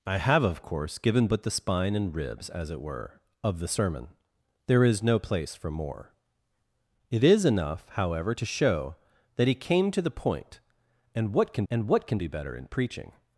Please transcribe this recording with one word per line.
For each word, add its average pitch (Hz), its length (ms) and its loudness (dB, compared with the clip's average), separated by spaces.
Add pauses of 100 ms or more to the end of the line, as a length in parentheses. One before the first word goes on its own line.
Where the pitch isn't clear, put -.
I 95 120 0
have 135 260 4
of 87 200 0
course 76 340 -6
given 117 300 2
but 104 160 0
the 107 80 -4
spine 95 440 -2
and 98 200 -2
ribs, 65 340 -6
as 82 220 -8
it 71 100 -8
were, 65 400 -10 (220)
of 95 160 -2
the 85 80 -4
sermon. 78 420 -2 (560)
There 123 180 6
is 110 200 4
no 117 160 4
place 82 340 -2
for - 160 -8
more. 78 440 -8 (1000)
It 113 120 2
is 196 220 6
enough 85 440 0
however 87 440 -2
to 117 120 -4
show 82 500 0 (400)
that 120 120 2
he 131 80 2
came 185 360 0
to 190 100 -2
the 170 100 -2
point - 480 -6 (540)
and 110 200 -2
what 202 200 0
can 104 160 -2
and 113 200 -2
what 226 200 2
can 107 120 -2
be 87 100 -2
better 71 260 -8
in 64 140 -12
preaching? - 460 -6 (240)